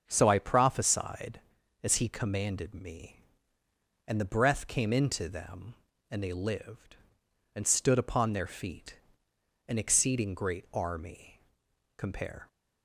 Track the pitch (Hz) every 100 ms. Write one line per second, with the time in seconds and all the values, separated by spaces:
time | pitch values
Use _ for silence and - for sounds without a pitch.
0 | _ - 113 101 - 123 131 - - -
1 | - - - - _ _ _ _ 123 -
2 | 117 - 110 98 101 92 85 92 92 82
3 | - - _ _ _ _ _ _ _ _
4 | - 107 101 110 131 139 - - 107 123
5 | 139 - 82 80 87 95 92 - _ _
6 | _ 107 98 90 101 101 - 110 - -
7 | _ _ _ _ _ 104 95 - - 123
8 | - 127 110 101 85 - 95 - - -
9 | _ _ _ _ _ _ - 117 - -
10 | 131 127 101 90 98 85 - - 87 85
11 | 104 - - - _ _ _ _ _ -
12 | 101 - 101 - - _ _ _